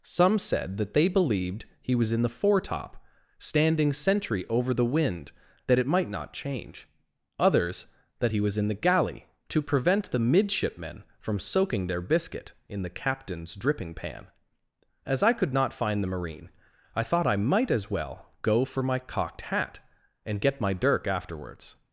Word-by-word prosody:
Some 185 +5 +5
said 95 - +1
that 105 -2 -3
they 150 +4 +5
believed 110 - 0 0.2
he 125 - 0
was 115 -2 +2
in 115 0 +1
the 120 - +2
foretop, 195 - 0 0.4
standing 155 -1 +3
sentry 145 - +1
over 125 +2 +1
the 120 -1 +2
wind, 125 - -1 0.4
that 125 -1 +5
it 125 - 0
might 180 +4 +2
not - - -7
change; 140 -4 -8 0.5
others, 85 +1 +3 0.3
that 120 -2 0
he 105 - 0
was 105 0 +1
in 105 0 +1
the - - 0
galley, 180 - +1 0.2
to 155 - +2
prevent 175 +9 +1
the 125 - 0
midshipmen 190 - +1 0.2
from 105 - -3
soaking 120 - +2
their 90 -1 -2
biscuit 90 - -1 0.2
in 100 -1 -6
the 90 - -5
captain's 100 -7 -4
dripping 100 - -2
pan. - - -10 0.8
As 135 -1 +2
I 225 +4 +6
could 140 - -2
not 135 0 +1
find 105 -1 -1
the 95 -1 -2
marine, 85 -4 -7 0.4
I 115 - 0
thought 170 +8 +1
I 105 - +3
might 195 - +2
as 105 -2 +1
well 75 -9 -5 0.2
go 115 +4 +3
for 135 0 -3
my 130 0 0
cocked 130 - -5
hat, - - -3 0.4
and 105 -1 -4
get 140 +1 +1
my 100 -2 +1
dirk 90 - +1
afterwards. - - -6
125 Hz, 170 wpm, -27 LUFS, 100-155 Hz, 0.8 s, I